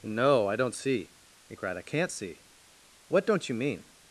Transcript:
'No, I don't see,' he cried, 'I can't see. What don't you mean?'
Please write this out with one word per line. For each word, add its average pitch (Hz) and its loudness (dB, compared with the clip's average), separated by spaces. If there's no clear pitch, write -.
'No, 113 4
I 101 0
don't 123 0
see,' 123 -2
he 113 -16
cried, 92 -6
'I 90 -10
can't 160 -2
see. 87 -10
What 190 4
don't 202 0
you 131 -2
mean?' 117 -2